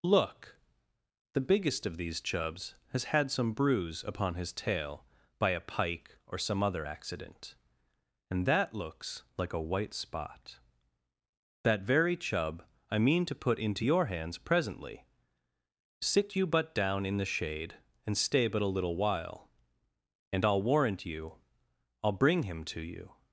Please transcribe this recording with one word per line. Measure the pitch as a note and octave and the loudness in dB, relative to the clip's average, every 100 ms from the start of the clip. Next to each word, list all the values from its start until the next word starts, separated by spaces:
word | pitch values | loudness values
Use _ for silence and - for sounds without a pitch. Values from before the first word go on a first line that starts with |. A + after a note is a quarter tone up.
Look! | F3 F#3+ G#2+ - - - _ _ _ _ _ _ _ | 6 6 4 -6 -20 -20 _ _ _ _ _ _ _
the | C#3 C3+ | -4 2
biggest | G3+ E3+ - | 2 2 -2
of | G2+ E2+ | -4 -4
these | E2+ D#2+ | -4 -4
Chubs | - F2 D#2+ E2 - - _ | -4 -2 -4 -6 -14 -16 _
has | B2 | -6
had | - D3+ C#3 | 0 0 0
some | - A#2 | 0 -2
bruise | A2 C#3 A#2 E2+ D#2+ | 2 2 2 0 -6
upon | - - F#2+ | -8 -2 -2
his | F2 F2 | -2 -6
tail, | - - F2+ D2 D2 _ _ _ _ | -4 -2 -2 -4 -10 _ _ _ _
by | F#2+ | 0
a | F2 | 0
Pike | - - F2 F2 - - | -4 -2 -2 -4 -12 -20
or | - F#2 | -12 -8
some | - G2+ | -2 0
other | G2+ F2 | 0 0
accident; | D2 D#2 - F2+ - - - - _ _ _ _ _ _ _ | -6 -8 -10 -10 -12 -14 -18 -18 _ _ _ _ _ _ _
and | F#2 | 0
that | F#2 E3+ F#3+ | 2 2 0
looks | A2 D#2+ - - - - - | -6 -8 -8 -12 -12 -10 -6
like | F2+ | -4
a | E2+ D#2+ | -2 0
white | F#2+ G#2+ | -2 -2
spot. | - - E2 - - - - _ _ _ _ _ _ _ _ _ _ | -8 -8 -8 -8 -12 -20 -20 _ _ _ _ _ _ _ _ _ _
That | A2+ G#2+ | 2 2
very | G2 C#3+ E3+ | 2 2 4
Chub | F3 - F#2+ D#2+ E2 - _ _ | 0 -2 0 0 -4 -14 _ _
I | G#2+ | 2
mean | A#2 F3 | 4 4
to | F3 - | 0 -2
put | C3 A2+ | 0 2
into | G#2+ G2+ | 0 0
your | A#2+ F3 C#3 | 2 2 2
hands | F2 D#2+ E2 | -2 -4 -8
presently; | - F3 B2+ - C#2 A1 _ _ _ _ _ _ _ _ _ _ | 0 0 0 -6 -12 -12 _ _ _ _ _ _ _ _ _ _
sit | - G3+ G3+ | 2 2 2
you | F#3+ | 0
but | F#3 D#3+ D#3+ | 2 2 0
down | - G2 G2 G2 | 0 0 2 0
in | G2+ | 0
the | |
shade, | F#2+ - D#2+ D#2 E2 - _ _ | 0 -2 -4 -4 -8 -12 _ _
and | - G#2 | -4 -2
stay | - C#3 A2+ | 2 2 2
but | G#2 | 2
a | G2+ | 0
little | F#2+ F2 E2+ | 0 0 2
while; | G#2 F2+ E2+ - - _ _ _ _ _ _ _ _ | 2 0 -4 -12 -20 _ _ _ _ _ _ _ _
and | F#2+ | 2
I'll | G#2+ G2 | 4 4
warrant | G#2+ D3+ B2+ G2 F2+ | 4 4 2 0 -6
you, | D#2 D#2 - _ _ _ _ _ _ | -8 -10 -14 _ _ _ _ _ _
I'll | G#2+ | -2
bring | G2+ C#3 F3+ | 4 4 4
him | G#2 E2 | 0 -6
to | D#2 E2+ | -6 -8
you. | E2 F2 E2+ - _ | -8 -10 -14 -20 _